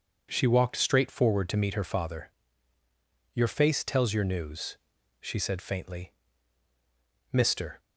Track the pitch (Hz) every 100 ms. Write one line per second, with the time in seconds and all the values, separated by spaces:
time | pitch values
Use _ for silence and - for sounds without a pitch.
0 | _ _ _ - 123 123 123 - - 135
1 | 127 - 120 101 90 104 101 101 95 95
2 | 82 80 - _ _ _ _ _ _ _
3 | _ _ _ 117 117 - 151 151 - 135
4 | 120 104 95 92 76 76 - - _ _
5 | _ _ - 101 - 92 - 95 87 90
6 | 90 _ _ _ _ _ _ _ _ _
7 | _ _ _ 127 117 - 82 - _